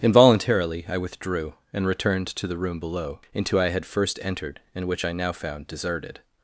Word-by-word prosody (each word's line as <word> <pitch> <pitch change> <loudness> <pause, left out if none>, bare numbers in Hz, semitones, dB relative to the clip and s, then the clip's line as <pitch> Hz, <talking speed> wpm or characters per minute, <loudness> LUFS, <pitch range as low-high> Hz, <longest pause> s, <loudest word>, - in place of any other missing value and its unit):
Involuntarily 105 -8 +7
I 90 - -2
withdrew, 90 -3 -4 0.2
and 100 -1 -2
returned 95 0 +1
to 100 - -4
the 90 -2 -4
room 90 -2 -3
below, 85 -3 -6
into 95 - +1
I 90 -1 +4
had 95 +2 -2
first 100 -1 0
entered, 90 -7 -5
and 90 0 -5
which 90 -1 -1
I 85 - 0
now 90 0 -2
found 75 -3 -8
deserted. - - -5
90 Hz, 185 wpm, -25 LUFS, 85-95 Hz, 0.2 s, Involuntarily